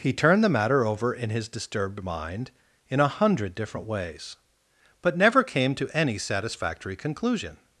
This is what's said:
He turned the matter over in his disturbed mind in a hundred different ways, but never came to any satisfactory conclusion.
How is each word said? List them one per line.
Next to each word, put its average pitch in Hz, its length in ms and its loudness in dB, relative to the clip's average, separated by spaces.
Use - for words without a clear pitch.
He 135 120 -2
turned 185 300 6
the 220 60 4
matter 123 340 4
over 110 300 0
in 117 160 -4
his 110 180 -4
disturbed 98 560 -6
mind 87 460 -6
in 131 120 -2
a 147 80 4
hundred 139 460 2
different - 320 -8
ways, 95 500 -8
but 175 120 2
never 226 280 6
came 135 320 0
to - 200 -6
any 143 220 0
satisfactory 95 800 -4
conclusion. 151 640 -4